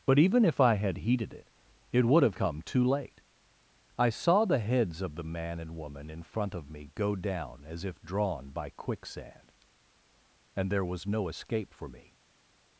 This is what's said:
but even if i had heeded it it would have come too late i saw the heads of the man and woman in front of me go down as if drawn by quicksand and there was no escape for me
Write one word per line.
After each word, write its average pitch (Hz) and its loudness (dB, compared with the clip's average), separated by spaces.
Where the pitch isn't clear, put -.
but 131 6
even 190 6
if 165 2
i 120 6
had 98 0
heeded 120 0
it - -18
it 123 4
would 143 6
have 110 2
come 80 -2
too 127 0
late 135 -2
i 120 4
saw 185 2
the 170 2
heads 104 0
of 82 -4
the 85 -6
man 82 -6
and 82 -8
woman 73 -10
in 80 -10
front 104 -4
of 78 -8
me 76 -14
go 104 0
down 80 -4
as 82 -8
if 92 -6
drawn 85 -4
by 76 -8
quicksand - -10
and 95 0
there 98 2
was 90 -4
no 101 0
escape 110 -6
for - -12
me 64 -16